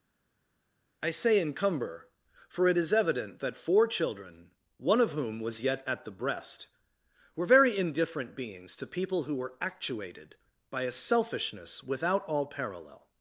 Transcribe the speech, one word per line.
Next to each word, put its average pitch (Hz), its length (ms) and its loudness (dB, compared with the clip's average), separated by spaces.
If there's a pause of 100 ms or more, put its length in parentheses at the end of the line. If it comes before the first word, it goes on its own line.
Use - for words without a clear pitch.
(1000)
I 160 100 -2
say 214 300 4
encumber, 139 680 -2 (400)
for 180 180 2
it 175 100 4
is 170 160 2
evident 127 460 0
that 127 160 -4
four 202 320 4
children, 98 640 -6 (260)
one 180 220 2
of 202 140 2
whom 117 260 -2
was 113 240 -2
yet 135 240 0
at 131 160 -4
the 107 80 -10
breast, 101 560 -6 (720)
were 175 80 -2
very 247 320 8
indifferent 156 580 -2
beings 101 420 -10
to 127 100 -8
people 185 360 -2
who 143 140 -4
were 127 240 -8
actuated 101 760 -8 (340)
by 131 120 -4
a 127 80 -2
selfishness - 920 2
without 170 420 -2
all 147 220 -2
parallel. 92 640 -10 (120)